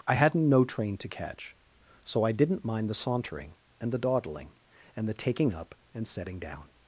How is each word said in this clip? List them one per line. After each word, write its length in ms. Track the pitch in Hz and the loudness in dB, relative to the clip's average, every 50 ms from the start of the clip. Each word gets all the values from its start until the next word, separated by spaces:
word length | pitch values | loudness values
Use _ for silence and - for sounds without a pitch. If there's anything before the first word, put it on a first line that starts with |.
| - | 0
I 80 | - 127 | 0 4
hadn't 360 | 127 147 156 151 170 160 147 | 4 4 4 4 4 4 6
no 160 | 135 131 127 | 6 6 6
train 320 | 127 - - 110 104 101 - | 4 0 -4 -4 -4 -4 -6
to 100 | - 87 | -8 -10
catch, 480 | - - 85 - - - - - - _ _ _ _ _ _ _ - _ _ | -8 -8 -8 -10 -10 -12 -16 -20 -20 _ _ _ _ _ _ _ -20 _ _
so 200 | - - 117 107 | 2 4 4 4
I 80 | 113 | 2
didn't 340 | 110 107 147 160 190 - - | 4 2 2 2 2 -4 -2
mind 240 | 113 110 110 110 107 | -4 -2 -2 -2 -2
the 60 | 107 | -2
sauntering 600 | - - 127 123 123 120 - 82 73 71 76 87 _ _ _ _ _ | -2 -2 0 -2 -2 -4 -6 -10 -12 -12 -14 -18 _ _ _ _ _
and 100 | 110 117 | -6 -4
the 80 | 123 120 | -4 0
dawdling 520 | 120 127 131 123 - 82 76 76 - 76 _ _ _ _ _ _ - - _ | 0 0 0 0 -2 -4 -10 -10 -12 -16 _ _ _ _ _ _ -20 -14 _
and 120 | 110 110 | -6 -4
the 60 | 110 110 | -4 -4
taking 400 | - - 127 120 - 156 127 90 | -2 -2 -2 0 2 0 0 0
up 220 | 80 85 _ - _ _ _ - | -4 -10 _ -16 _ _ _ -10
and 140 | 117 113 | -4 -2
setting 320 | - - - 87 95 92 90 | -2 -2 -2 -6 -8 -8 -10
down. 300 | 82 78 82 - - - _ _ _ | -10 -10 -12 -14 -16 -20 _ _ _